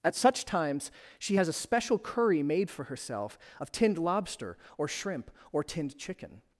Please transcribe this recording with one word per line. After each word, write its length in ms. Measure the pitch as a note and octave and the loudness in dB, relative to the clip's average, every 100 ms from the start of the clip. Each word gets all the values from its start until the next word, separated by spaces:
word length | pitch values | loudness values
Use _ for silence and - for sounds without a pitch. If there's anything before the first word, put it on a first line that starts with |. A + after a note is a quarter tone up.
At 120 | E3+ | 2
such 300 | - B3+ C4 | 6 4 4
times 460 | - F#3 D3+ C#3+ - - - - | -2 0 2 0 -6 -14 -20 -12
she 180 | - | 0
has 140 | G3 E3+ | 2 4
a 40 | |
special 460 | - - A#3 - G#3 | 0 0 0 2 0
curry 440 | - - A#3 E3 | 0 0 4 4
made 280 | C#3+ E3 G3 | 2 0 0
for 140 | - | -4
herself 540 | C3 C3 - A2 G#2 - - - | -10 -10 -8 -6 -6 -10 -20 -12
of 120 | C3 | -10
tinned 260 | - A3+ E3 | 2 2 2
lobster, 600 | E3+ G3 F#3 - G2+ E2+ - - | 0 0 -4 -10 -10 -12 -16 -6
or 120 | D3 | -4
shrimp, 420 | - G3+ D#3 - - - | -4 -6 -8 -10 -20 -4
or 120 | D3 | -4
tinned 320 | D3 E3+ C#3+ - | -2 -4 -6 -8
chicken. 460 | - F#3 - G#2 _ | -12 -12 -14 -18 _